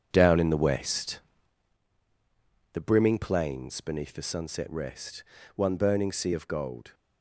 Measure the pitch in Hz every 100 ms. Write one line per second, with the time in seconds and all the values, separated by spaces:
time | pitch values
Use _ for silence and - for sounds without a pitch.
0 | _ 90 90 85 82 76 76 67 - -
1 | - - _ _ _ _ _ _ _ _
2 | _ _ _ _ _ _ _ 85 80 110
3 | 110 110 - 92 76 65 64 - - 78
4 | 73 - - 87 82 - - 80 67 -
5 | - - - - - - 98 90 101 101
6 | 98 - 92 85 - 78 67 62 - _
7 | _ _